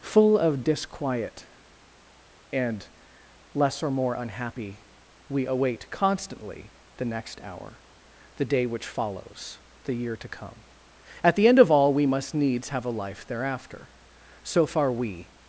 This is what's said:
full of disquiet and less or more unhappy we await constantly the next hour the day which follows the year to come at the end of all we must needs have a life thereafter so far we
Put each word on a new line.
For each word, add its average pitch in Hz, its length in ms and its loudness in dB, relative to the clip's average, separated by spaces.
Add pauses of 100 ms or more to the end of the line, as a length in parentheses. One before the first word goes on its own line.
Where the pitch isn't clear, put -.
full 214 340 4
of 147 280 2
disquiet 131 800 -4 (1040)
and 120 360 -4 (640)
less 143 300 0
or 147 80 -2
more 131 240 -2
unhappy 113 680 -8 (420)
we 135 180 -2
await 127 440 -2
constantly 117 800 -4 (240)
the 127 100 -6
next 113 380 -8
hour 101 400 -14 (540)
the 139 80 0
day 123 200 0
which 117 220 -6
follows - 720 -8 (240)
the 131 100 -4
year 117 220 -4
to 110 120 -14
come - 340 -14 (600)
at 170 140 6
the 208 120 6
end 254 120 10
of 175 100 10
all 143 240 6
we 143 120 4
must 135 280 0
needs 135 360 0
have 123 160 -6
a 123 40 -2
life 101 380 -8
thereafter 123 600 -8 (520)
so 165 240 2
far 147 240 0
we 110 420 -4 (160)